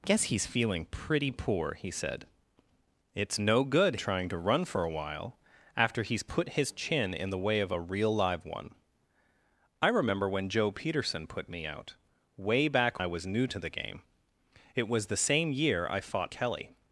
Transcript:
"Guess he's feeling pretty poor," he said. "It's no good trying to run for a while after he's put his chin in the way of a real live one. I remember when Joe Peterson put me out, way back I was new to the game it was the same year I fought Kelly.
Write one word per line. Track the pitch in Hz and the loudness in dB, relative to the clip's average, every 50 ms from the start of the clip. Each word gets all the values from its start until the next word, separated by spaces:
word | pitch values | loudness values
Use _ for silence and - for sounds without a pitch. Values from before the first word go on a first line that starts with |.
| - | 4
"Guess | - 202 220 - | 4 4 4 4
he's | - 127 98 - | 2 2 0 0
feeling | - - 123 117 110 92 82 78 | 0 2 2 2 2 2 0 -2
pretty | - - - - - 156 143 143 139 | -4 -8 -8 -2 0 2 2 2 0
poor," | 123 - - - 107 85 78 71 - | -4 -2 0 0 2 2 0 -2 -4
he | - - 92 | -4 -8 -6
said. | - - - 71 67 - - - _ _ _ _ _ _ _ _ _ _ _ _ _ _ _ _ _ | -4 -4 -4 -4 -4 -6 -10 -18 _ _ _ _ _ _ _ _ _ _ _ _ _ _ _ _ _
"It's | 98 104 - - | -4 -4 -2 -2
no | - 104 104 110 123 135 | 0 4 6 6 6 4
good | 139 127 160 196 190 131 | 4 4 4 4 4 2
trying | 107 - 113 98 92 90 90 | 0 -2 0 0 0 0 -2
to | 98 85 | -4 0
run | 85 98 120 160 185 | 2 4 4 4 2
for | - - 98 | -2 -2 -2
a | 85 82 | 0 0
while | 80 78 76 76 76 151 - 123 - _ _ - - - - - _ | -2 -4 -4 -4 -6 -6 -8 -10 -12 _ _ -20 -20 -20 -20 -8 _
after | 117 117 113 - 123 | 2 2 2 2 -4
he's | 107 - 120 101 | -2 -2 -2 -4
put | - - - - 170 147 | -4 -2 -2 -2 -2 0
his | - - 139 - | 0 -2 -2 -2
chin | - - - - 165 143 110 92 92 | -4 -8 -4 -2 0 0 0 0 -2
in | - 90 95 | -4 -4 -4
the | 95 92 | -4 -2
way | 92 107 107 104 | 0 2 2 2
of | 101 87 | 2 0
a | 92 87 | -2 -4
real | 87 87 95 101 107 110 110 | -2 -2 0 0 2 2 2
live | 107 98 90 90 82 - | 2 2 2 0 -2 -6
one. | - - - - - - _ _ _ _ _ _ _ _ _ _ _ _ _ _ _ _ _ _ _ _ _ | -10 -10 -10 -10 -12 -18 _ _ _ _ _ _ _ _ _ _ _ _ _ _ _ _ _ _ _ _ _
I | 156 196 | 2 2
remember | 247 220 147 110 98 98 98 95 | 4 4 2 2 2 2 2 2
when | 98 98 95 95 | 2 0 -2 0
Joe | 98 113 107 104 | 2 2 2 2
Peterson | 101 - - 156 156 147 - - - 82 80 | 0 -4 -6 -4 -2 -2 -4 -4 -6 -6 -8
put | - - 98 - - | -8 -8 -8 -8 -8
me | 90 85 80 | -10 -8 -8
out, | 78 73 71 - - - _ _ _ _ _ _ _ _ | -8 -8 -10 -14 -16 -20 _ _ _ _ _ _ _ _
way | - 95 101 117 131 151 156 | -6 0 2 4 4 4 4
back | 139 127 123 120 - - | 4 4 2 2 0 -2
I | 90 | -4
was | 90 85 85 82 | -2 -2 -4 -4
new | 95 95 117 131 | -2 0 0 0
to | 123 - 101 | 0 -2 -6
the | 82 82 | -6 -6
game | - - - 50 - - - _ _ _ _ _ _ _ _ _ _ - - - _ | -8 -8 -10 -10 -10 -14 -16 _ _ _ _ _ _ _ _ _ _ -20 -20 -6 _
it | 135 117 101 | -4 -2 0
was | 117 110 104 | 0 -2 0
the | - 104 | 0 -2
same | - - - 143 156 170 160 135 | 0 2 2 2 2 2 0 0
year | 131 160 151 104 85 87 | 2 2 2 2 2 0
I | - - 98 | -2 -2 -4
fought | - - - 98 87 | -4 -4 -4 -4 -4
Kelly. | - - - 123 123 98 - - - - _ _ _ | -4 -4 -4 -2 -2 -2 -4 -8 -14 -18 _ _ _